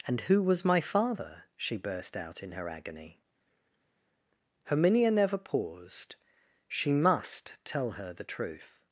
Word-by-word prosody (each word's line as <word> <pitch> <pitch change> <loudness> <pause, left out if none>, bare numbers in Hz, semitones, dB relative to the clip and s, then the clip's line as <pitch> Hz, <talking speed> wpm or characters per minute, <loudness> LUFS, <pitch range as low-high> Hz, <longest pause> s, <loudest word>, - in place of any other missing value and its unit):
"And 125 -2 -1
who 195 +2 +5
was 185 -1 +2
my 180 -1 +6
father?" 210 +7 -1
she - - -3
burst - - -7
out - - -9
in 95 -2 -11
her 90 -1 -7
agony. 80 0 -12 1.5
Herminia 205 +10 +5
never 200 -2 +3
paused. 90 - -6 0.5
She 145 - 0
must 165 +5 +2
tell - - -2
her 90 -3 -10
the 90 - -13
truth. - - -8
170 Hz, 135 wpm, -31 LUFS, -, 1.5 s, my